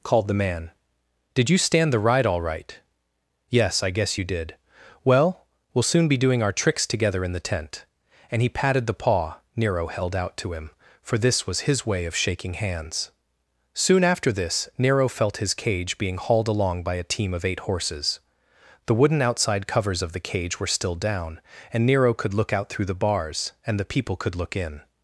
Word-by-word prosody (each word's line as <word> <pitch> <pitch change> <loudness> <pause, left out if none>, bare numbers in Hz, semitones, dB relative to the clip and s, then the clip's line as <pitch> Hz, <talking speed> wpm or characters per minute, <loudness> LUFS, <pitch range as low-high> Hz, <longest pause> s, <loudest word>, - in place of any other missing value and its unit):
called 110 -3 +2
the 100 - 0
man. 90 -5 -2 0.6
"Did 125 - +3
you 185 - +6
stand 165 -5 +4
the 115 - +4
ride 120 +5 +4
all 85 -1 +1
right? 80 -1 -7 0.7
Yes, - - +3
I 95 - +1
guess 105 +2 -1
you 100 - -3
did. 85 -4 -6 0.5
Well, 145 +8 +4 0.3
we'll 125 - +3
soon 170 +5 +4
be 140 -3 +3
doing 130 -2 +3
our 100 -2 +2
tricks - - +2
together 100 -4 0
in 90 - -4
the 90 - -5
tent," - - -6 0.5
and 120 0 0
he 125 - +3
patted 135 -3 +1
the 115 - -1
paw - - 0 0.2
Nero 95 -7 -1
held 90 +2 -5
out 90 -2 -4
to 85 - -6
him, 80 -1 -11 0.3
for 120 - -1
this 125 +2 +3
was 90 -2 -2
his 140 -7 0
way 95 -5 -2
of 85 - -7
shaking 90 -2 -1
hands. 85 -5 -4 0.6
Soon 185 -1 +5
after 175 -7 +3
this 90 -5 -1
Nero 130 +1 +4
felt 110 -3 -2
his 100 -5 0
cage 90 -5 -2
being 95 -4 -3
hauled 115 +3 +2
along 95 -5 0
by 90 - -3
a 90 -1 -2
team 100 -6 -3
of 85 - -6
eight 95 -1 -2
horses. 75 - -2 0.7
The 115 - +3
wooden 150 +4 +5
outside 110 -5 +1
covers 100 -6 0
of 85 -3 -6
the 90 - -5
cage 90 -1 -4
were - - -4
still 90 -3 0
down, 85 -4 -4 0.3
and 115 0 +1
Nero 130 -3 +5
could 110 -3 -4
look 110 0 -1
out 100 -1 -2
through 105 - -3
the 100 - -3
bars, 95 -5 -1
and 110 -2 -1
the 100 - -3
people 125 -8 -3
could 90 - -5
look 90 +2 -6
in. 80 -6 -6
100 Hz, 200 wpm, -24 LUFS, 90-120 Hz, 0.7 s, you